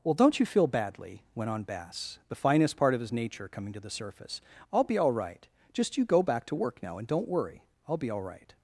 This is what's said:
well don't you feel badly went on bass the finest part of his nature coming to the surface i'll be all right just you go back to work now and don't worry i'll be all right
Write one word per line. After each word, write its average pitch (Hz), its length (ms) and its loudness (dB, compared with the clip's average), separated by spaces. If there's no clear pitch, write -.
well 160 120 2
don't 269 240 6
you 247 60 4
feel 180 220 4
badly 98 560 -4
went 110 140 -2
on 110 140 -4
bass 90 560 -10
the 117 60 -6
finest 147 420 4
part 135 180 4
of 120 60 -2
his 117 120 -6
nature 117 360 -4
coming 104 260 -10
to 104 60 -10
the 104 100 -14
surface - 500 -12
i'll 240 120 2
be 226 140 0
all 156 140 4
right 95 360 -6
just - 260 -2
you 254 80 2
go 180 160 6
back 120 240 -2
to 151 100 -4
work 160 260 -6
now 87 160 -8
and 113 80 -8
don't 156 220 -2
worry 143 360 -4
i'll 160 100 -4
be 131 120 -4
all 104 120 -4
right 90 320 -14